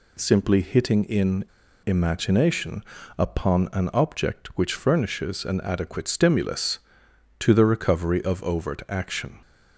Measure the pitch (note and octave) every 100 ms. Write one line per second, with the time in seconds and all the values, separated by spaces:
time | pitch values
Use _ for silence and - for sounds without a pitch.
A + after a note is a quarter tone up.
0 | _ - - G2+ G#2 G2 F2 B2+ - G#2+
1 | G2+ G#2+ F#2+ F#2+ G2+ _ _ _ - F#2
2 | E2+ E2+ - G2 E3 - E2 G2+ - -
3 | - - F2 - G2 F2+ F2+ F#2+ F2+ A2+
4 | D#3 - - - - - F2+ - - E3
5 | A2+ - - F#2 - F#2+ F#2+ F2 F2 -
6 | - - E3+ C3 G#1 G1+ - - _ _
7 | _ _ _ _ - A2 A2 A2 - E2+
8 | E2+ F2+ - F#2 - E2+ D2+ C#2+ - G2
9 | - - - - - _ _